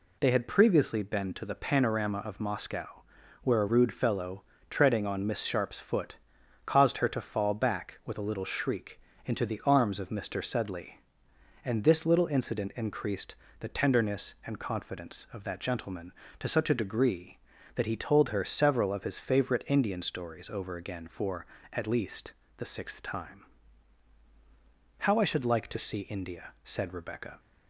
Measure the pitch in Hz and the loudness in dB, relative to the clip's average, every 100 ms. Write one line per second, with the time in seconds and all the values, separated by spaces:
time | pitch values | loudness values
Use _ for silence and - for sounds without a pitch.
0 | _ _ 135 123 - - 226 170 127 110 | _ _ 2 2 2 6 8 8 4 -2
1 | 98 101 95 87 101 98 - 139 120 110 | -2 -2 -2 -6 -8 -8 0 2 2 0
2 | 104 101 107 95 104 104 - 92 80 - | -2 -4 -6 -6 -4 -4 -6 -8 -8 -16
3 | _ - - - 131 117 101 120 120 - | _ -20 -20 -6 2 2 4 6 4 4
4 | 120 98 90 95 _ _ _ - 143 113 | 0 0 -4 -10 _ _ _ 4 4 4
5 | 101 98 104 107 - 110 98 - - 110 | 0 -2 -2 -2 -2 -2 -2 -8 -4 -4
6 | - - _ _ _ _ - 139 135 - | -4 -14 _ _ _ _ 2 6 6 4
7 | 120 127 - 110 104 107 127 92 - - | -2 -2 -4 0 0 2 0 -2 -8 -14
8 | - 110 104 98 92 - - 98 - - | -10 -6 -4 -4 -4 -2 -2 -2 -6 -20
9 | _ _ - 113 110 107 - 139 110 95 | _ _ -4 -2 -2 0 4 6 4 0
10 | 92 104 - 98 - 120 104 90 - - | -4 -6 -4 -4 0 0 0 -6 -10 -20
11 | _ _ _ _ - - 131 113 139 160 | _ _ _ _ -20 -10 -4 4 6 6
12 | 160 170 160 139 - 104 101 - 110 - | 4 4 4 0 0 -4 -4 -4 -6 -4
13 | 107 98 - - - - 107 - 143 123 | -4 -4 -6 -12 -20 -12 -8 0 4 4
14 | 107 101 - - - 110 - 110 - 90 | 2 -4 -8 -10 -10 -8 -4 -4 -4 -12
15 | 87 - - 110 95 92 - 123 - 92 | -10 -14 -12 -10 -8 -6 -2 -2 -4 -10
16 | 87 - - - 120 160 - 135 101 107 | -10 -18 -20 -8 0 0 2 0 0 2
17 | 131 87 92 - _ - - - 113 113 | 2 2 -10 -20 _ -20 -10 -4 -2 -2
18 | - 147 139 104 92 - 147 131 98 98 | 2 4 4 0 -2 2 2 4 0 -2
19 | 104 - - 131 127 123 - 139 113 90 | -6 -8 0 2 2 -2 2 2 2 -2
20 | - 95 87 80 - 107 92 87 85 87 | -4 -6 -10 -10 -6 -6 -6 -8 -8 -10
21 | 82 - 101 87 - - - - 107 120 | -12 -4 -4 -4 -10 -20 -8 -6 0 0
22 | 95 - - - _ - - - - - | 0 -8 -10 -20 _ -10 -8 -6 -8 -10
23 | - 92 85 - - - - - _ _ | -8 -8 -8 -18 -20 -20 -20 -20 _ _
24 | _ _ _ _ _ - _ _ _ _ | _ _ _ _ _ -20 _ _ _ _
25 | - 214 196 147 120 117 - - - 104 | 2 2 2 0 2 0 0 -2 -2 -2
26 | 95 101 92 87 - _ - - 95 90 | -4 -6 -6 -8 -14 _ -6 -4 -4 -6
27 | 82 82 - - _ _ | -10 -12 -12 -16 _ _